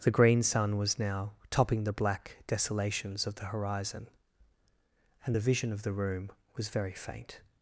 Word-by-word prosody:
The - - +5
green 120 +1 +8
sun 110 -3 +3
was 100 0 +2
now 100 -2 -3 0.2
topping 120 -5 +3
the 105 -1 -1
black 100 -1 -2
desolations 100 0 0
of 100 - -4
the 105 - -10
horizon, 100 -1 -4 1.2
and 120 - +1
the 110 - +2
vision 125 0 +2
of 105 0 -6
the 105 - -3
room 100 -1 -3 0.3
was 110 -2 -3
very 105 -4 -3
faint. - - -12
105 Hz, 165 wpm, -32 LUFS, 100-110 Hz, 1.2 s, green